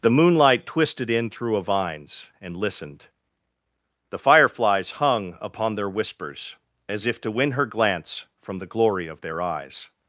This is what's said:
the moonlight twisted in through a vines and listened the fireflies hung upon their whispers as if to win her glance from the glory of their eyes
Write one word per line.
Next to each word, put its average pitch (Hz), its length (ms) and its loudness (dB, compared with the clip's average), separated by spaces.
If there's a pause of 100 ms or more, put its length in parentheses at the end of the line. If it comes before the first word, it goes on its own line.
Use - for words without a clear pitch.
the 117 80 4
moonlight 143 560 6
twisted 143 460 -2
in 117 180 0
through 113 260 -4
a 101 60 0
vines 85 640 -4 (140)
and 87 160 -12
listened 82 480 -8 (1040)
the - 80 -10
fireflies 117 760 4
hung 113 500 -2
upon 110 340 -4
their 101 140 -4
whispers 92 680 -8 (320)
as 104 180 -6
if 120 140 -2
to 117 100 -4
win 131 220 0
her 135 140 0
glance 107 580 -2 (160)
from 95 200 -10
the 92 60 -10
glory 98 420 0
of 80 120 -14
their 80 220 -6
eyes 76 480 -8 (180)